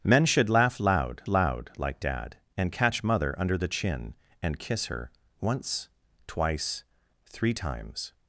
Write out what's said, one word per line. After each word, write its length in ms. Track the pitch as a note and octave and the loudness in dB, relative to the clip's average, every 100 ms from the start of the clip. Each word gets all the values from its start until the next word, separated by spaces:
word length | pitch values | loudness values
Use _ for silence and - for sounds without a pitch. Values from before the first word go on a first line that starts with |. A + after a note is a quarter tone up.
Men 220 | - B2+ | 6 6
should 240 | D#3+ - G#2 | 6 4 4
laugh 300 | A2+ B2 - | 4 4 2
loud 420 | G2+ F#2 B1+ B1+ - | 2 4 0 -6 2
loud 420 | G2 E2 A#1+ - - | 4 4 0 -8 -6
like 220 | C#2 - | -6 -2
Dad, 380 | D2 B1+ A#1 - _ - | -4 -4 -8 -14 _ -4
and 140 | F#2 | -4
catch 320 | - A#2+ - | 0 0 0
Mother 320 | A2 A2 C#2+ - | 0 2 0 0
under 180 | F2+ F#2 | -2 0
the 120 | F2+ | -2
chin 480 | - G2 C2+ A1+ - _ _ | -2 -4 -4 -8 -14 _ _
and 160 | E2+ D2 | -4 -4
kiss 300 | - A2+ - | -6 -6 -4
her 240 | A#1+ A#1+ _ _ _ | -8 -10 _ _ _
once, 500 | G#2+ C3+ - - - _ _ _ - | -4 -4 -4 -8 -10 _ _ _ -10
twice, 580 | F2+ D#2+ D#2 - - _ _ _ _ _ | -2 0 0 -4 -8 _ _ _ _ _
three 220 | - A2+ | -2 -2
times. 600 | A#2 E2 A#1+ G#1+ G#1+ - _ | 0 -4 -6 -10 -12 -14 _